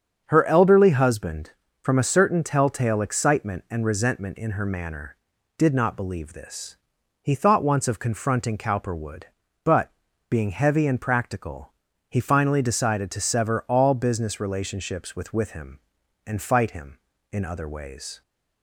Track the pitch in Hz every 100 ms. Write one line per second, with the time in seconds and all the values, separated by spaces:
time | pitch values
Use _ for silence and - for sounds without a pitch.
0 | _ _ _ 156 - 160 185 196 196 127
1 | 127 107 90 78 76 _ _ _ - 131
2 | 123 180 196 170 147 147 139 - 120 107
3 | 104 - 147 151 104 92 _ 117 110 101
4 | 123 - 98 - 110 98 101 92 85 73
5 | 73 _ _ _ _ - 156 135 113 -
6 | 95 90 73 76 - - - - _ _
7 | _ _ - 139 202 214 143 143 - 110
8 | 120 107 - 127 117 107 113 104 101 85
9 | 76 78 - _ _ _ - 147 - _
10 | _ _ _ 117 104 92 147 151 147 127
11 | - 123 - 95 80 69 73 _ _ _
12 | _ 127 - 143 143 143 120 107 117 107
13 | 95 101 - 117 110 113 - 123 135 127
14 | 123 113 110 - 101 98 98 98 - 90
15 | - - 87 110 104 82 67 69 _ _
16 | _ _ - 107 - 123 113 87 69 67
17 | _ _ _ 104 87 85 78 76 71 67
18 | - - _ _ _ _